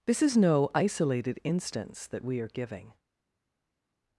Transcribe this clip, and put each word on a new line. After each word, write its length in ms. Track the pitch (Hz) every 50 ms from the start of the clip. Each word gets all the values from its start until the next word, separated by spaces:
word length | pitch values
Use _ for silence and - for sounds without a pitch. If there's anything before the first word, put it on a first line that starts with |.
| _
This 160 | - 240 - 311
is 120 | 294 247
no 360 | 233 196 170 156 143 139 - -
isolated 640 | 151 175 202 - - 170 139 127 123 120 127 117 - _
instance 640 | 147 170 180 - - - 117 101 - - - -
that 160 | - - 98 -
we 160 | 127 127 123
are 80 | 113
giving. 460 | 110 _ 131 123 113 110 92 101 110 _ _ _ _ _ _ _ _ _ _ _ _ _ _ _ _ _ _ _ _ _ _ _ _ _